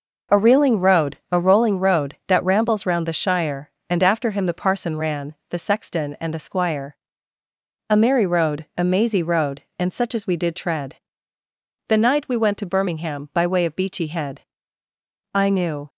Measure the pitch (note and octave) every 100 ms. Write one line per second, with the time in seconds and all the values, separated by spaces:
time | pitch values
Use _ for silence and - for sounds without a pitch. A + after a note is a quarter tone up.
0 | _ _ _ G3+ A3 C4+ C#4+ G#3+ F#3 F#3
1 | D3 - _ F3+ F3+ G3+ A#3 F#3+ F#3+ F3
2 | C#3+ - - F#3 F3+ G3 A3+ G#3+ F#3+ F3
3 | E3 D#3+ - F#3 D#3+ C#3 D3 _ _ F3
4 | F3+ A3 A3+ G3+ F#3 E3 G3 G3 F3 D#3
5 | D#3+ D3 C#3 - _ F3 - G#3 - E3+
6 | D3 D3 E3 D#3 - F#3+ F3 D3 C#3 _
7 | _ _ _ _ _ _ _ _ _ G#3+
8 | A#3 C4+ F#3 F3 D#3+ D3 - - F3+ F#3
9 | A3+ G#3 D#3+ E3+ D3 C#3 _ - F3+ -
10 | - A3 - E3+ E3+ - F3+ D#3+ C#3 -
11 | _ _ _ _ _ _ _ _ - A3
12 | A3+ D4 C#4+ A#3+ G#3+ G3+ F3+ F#3+ G3 D#3+
13 | E3 C#3+ D3 F3 F3 F#3 E3+ - F#3 -
14 | D#3 E3 C#3+ C#3 _ _ _ _ _ _
15 | _ _ _ G3 G3 G3 F3 D3 D3